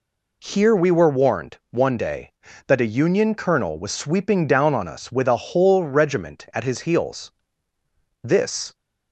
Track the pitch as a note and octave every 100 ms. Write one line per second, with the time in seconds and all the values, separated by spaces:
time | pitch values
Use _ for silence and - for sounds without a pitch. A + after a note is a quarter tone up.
0 | _ _ _ _ - G3 G#3+ G#3 F3+ E3+
1 | E3 C3 C3+ F#2+ C2+ - _ A#2 C3 A#2
2 | E2+ C#2+ - _ - - - C3 A#2 A2+
3 | D#3+ F#3+ A3 G#3+ - D#3 F2+ D#2 G2+ -
4 | C#3 F#3 G3 G3 C#3+ C3+ D3+ C3 F2 C2
5 | - A#2+ C3 A#2 - F3 F#3+ F#3+ D#3+ C3+
6 | D3+ C3 D#2 D2 - A2+ B2 A#2+ E3 E3
7 | C2+ - - _ _ _ _ _ _ _
8 | _ _ A#2+ F#3 - - - _ _ _
9 | _